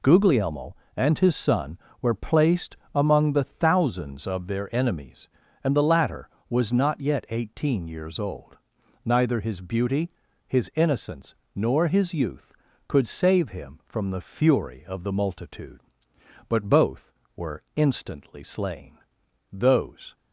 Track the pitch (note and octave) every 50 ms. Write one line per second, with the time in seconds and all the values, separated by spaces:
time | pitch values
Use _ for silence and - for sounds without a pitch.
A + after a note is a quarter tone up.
0 | - B2+ D#3+ G3 G3+ F#3+ C#3+ A2 G2 E2+ D2+ C2+ B1+ F2 - - _ _ _ -
1 | A2+ D3 D#3+ - F#3 F#3 - - - - B2 F#2 C#2 C#2+ E2+ - _ - - _
2 | - A#2+ A2+ - - - - D#3+ D#3 D#3+ F3 F3 - - - _ _ _ - C#3+
3 | D3 D3+ D3+ D3+ D3+ D3+ C#3 D3 C#3 _ _ _ - D#3+ F3 F#3 E3+ B2 F2+ -
4 | D2+ C#2+ C#2 C#2 - G#2 F#2 F#2 F2 F#2 G2 G2 G2+ - - A#2+ C3+ B2 F#2+ D2+
5 | C#2 B1 - - - _ _ _ _ _ _ _ - C#3 C#3 D3 D3 D#3 E3 E3+
6 | D3+ F#2+ D2 - - _ _ _ _ _ A#2 B2 A#2+ G#2 A#2 A#2+ C3+ D3 D#3 -
7 | C#3+ C#3+ D3+ A#2+ - - A2+ A#2 A#2+ G#2 _ - - D3 B2+ F#2+ E2 D#2+ D#2+ D#2+
8 | D#2 E2 E2 - G#2 G2+ D#2 C2 - - - _ _ _ _ _ _ _ _ _
9 | _ A2+ A#2+ B2 B2+ A2 B2 A2+ F2 A2+ G#2 F2+ F2+ E2+ A#2 A#2 A#2+ A#2+ C3+ D3
10 | E3+ E3+ _ _ _ _ _ _ _ _ - B2+ A2+ - _ D#3 E3 E3 C#3 A2+
11 | - - E2+ C#2 C2 - _ _ _ _ _ G2 G#2 A#2 C3 D3+ F3 D#3+ D#3 G3+
12 | G3 F3 - D3+ B2+ F2+ C2 - _ _ _ _ _ _ _ _ _ - - C#3+
13 | B2 - - - - F#3 F#3+ F#3 D#3+ A2 F#2+ F2+ D2 C#2+ D2 - _ _ - A2
14 | G2+ F#2+ F#2+ F#2 - - - - D3+ D#3+ D3 G#2+ D#2 C2 B1+ - - - F#2+ F#2+
15 | F2 G2+ G2 G2 G2+ G2 F2 - F#2 - - - D#2 C2+ - - _ _ _ _
16 | _ _ _ _ _ - - - - _ A2+ A2+ G2+ G2+ C3+ D#3+ C3+ D#2 C2+ -
17 | _ _ _ _ _ _ _ - E2+ D#2+ D2 D2+ _ _ _ D3+ D3+ C#3+ B2 -
18 | - - E2 C#2+ _ - - D2 D2 - - - G2+ F#2+ E2+ C#2 - - - _
19 | _ _ _ _ _ _ _ _ _ _ - G2 A2 C3 C3 G#2+ C#2+ A#1+ - -
20 | - - _ _ _ _